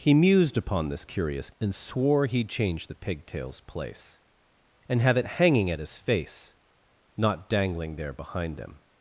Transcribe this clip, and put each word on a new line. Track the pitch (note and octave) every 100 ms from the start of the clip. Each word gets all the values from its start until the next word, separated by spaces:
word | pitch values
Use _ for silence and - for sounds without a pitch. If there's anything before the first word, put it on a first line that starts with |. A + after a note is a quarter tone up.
He | D3+
mused | D3 F3+ F#3+ D#3+ A#2+
upon | - F#2+ D2+
this | C#2+
curious | - - D#2+ C#2 - _
And | G#2+
swore | - - C3 C3+ D3 C#3
he'd | B2 A2
change | - G#2 D#2+ -
the | -
pigtail's | - D#2 - D#2+ C2 C2
place, | - E2+ B1+ - - - _ _ _ _ _ _ -
And | B2
have | B2+ B2
it | A#2+ -
hanging | F3 C3 F#2
at | D#2
his | D#2 -
face, | - G#2 C#2+ - - _ _ _ _ _ _ -
Not | A2 E2+ F#2
dangling | G#2 G2 E2+ D#2+
there | D2+ D2
behind | C2+ - F#2 E2+ D2+
him. | - D2+ _ _